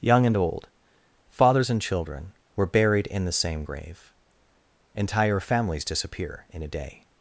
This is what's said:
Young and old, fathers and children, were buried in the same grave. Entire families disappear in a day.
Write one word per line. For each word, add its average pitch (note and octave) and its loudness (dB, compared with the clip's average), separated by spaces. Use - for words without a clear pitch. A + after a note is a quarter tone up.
Young B2 6
and A2+ 2
old, F2+ -2
fathers C3 4
and A2+ 0
children, E2 -6
were G2 2
buried G#2 4
in F#2+ -2
the F2 -2
same D#2 -4
grave. D2+ -14
Entire G#2+ 0
families G#2 -2
disappear - -8
in F2 -12
a D2+ -8
day. - -10